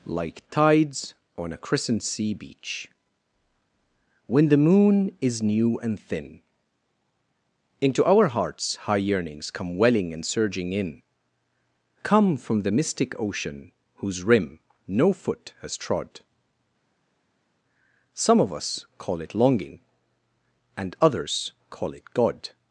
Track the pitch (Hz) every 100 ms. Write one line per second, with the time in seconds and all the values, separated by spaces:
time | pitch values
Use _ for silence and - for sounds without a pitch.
0 | - 85 82 - _ - 156 156 151 135
1 | - _ _ - 85 82 - 143 - 110
2 | - - 107 101 - - - - - _
3 | _ _ _ _ _ _ _ _ _ _
4 | _ _ - 123 156 143 151 196 202 202
5 | 196 - 131 113 107 107 117 113 117 101
6 | _ 85 71 82 _ _ _ _ _ _
7 | _ _ _ _ _ _ _ _ 139 127
8 | - 202 185 113 85 - - - - 104
9 | 98 98 82 76 - - 90 87 117 117
10 | 87 80 80 117 107 92 90 98 92 69
11 | _ _ _ _ _ _ _ _ _ _
12 | - 214 196 139 - 107 98 107 165 -
13 | 131 - 107 - - 71 67 _ _ _
14 | 101 90 92 117 76 78 _ _ - 101
15 | 180 185 - - - _ - - - 90
16 | 64 - _ _ _ _ _ _ _ _
17 | _ _ _ _ _ _ _ _ _ _
18 | _ - - 226 113 73 - - - _
19 | - 85 80 101 127 120 69 - _ _
20 | _ _ _ _ _ _ _ - 95 -
21 | 160 104 71 - - _ _ - 82 71
22 | - - 113 65 - _ _